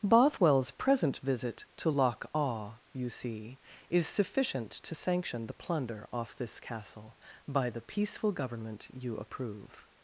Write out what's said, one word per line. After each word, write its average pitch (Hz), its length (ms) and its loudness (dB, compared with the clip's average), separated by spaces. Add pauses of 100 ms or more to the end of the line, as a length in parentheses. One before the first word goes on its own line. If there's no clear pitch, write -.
Bothwell's 196 680 6
present 214 480 2
visit 127 460 -2 (120)
to - 140 2
Loch 135 420 2
awe, 113 500 -2 (120)
you 123 160 -4
see, 117 480 -6 (320)
is 170 180 4
sufficient 190 640 0
to - 240 -6
sanction 175 540 -2
the - 80 -8
plunder 117 580 -4
off 117 220 -4
this - 240 -6
castle 110 580 -10 (300)
by 131 240 0
the 113 100 -6
peaceful - 520 -2
government 117 580 -6
you 123 260 -6
approve. 110 680 -8 (160)